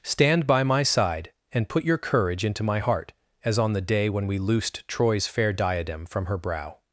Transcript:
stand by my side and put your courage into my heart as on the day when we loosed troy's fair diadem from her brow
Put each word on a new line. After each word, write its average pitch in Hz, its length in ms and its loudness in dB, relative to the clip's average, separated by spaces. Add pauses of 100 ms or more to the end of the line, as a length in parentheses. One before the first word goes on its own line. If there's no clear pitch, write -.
stand 156 440 2
by 131 160 4
my 135 200 2
side 87 480 0 (200)
and 113 180 -2
put 160 140 -2
your 160 140 0
courage 92 460 0
into 104 200 -2
my 107 160 0
heart 101 340 -2 (320)
as 110 140 0
on 110 160 2
the 98 80 0
day 104 280 0
when 98 180 -2
we 98 100 0
loosed 107 500 -2
troy's 113 400 0
fair 107 260 0
diadem 87 540 -2
from 95 200 -4
her 98 100 -2
brow 80 420 -6 (140)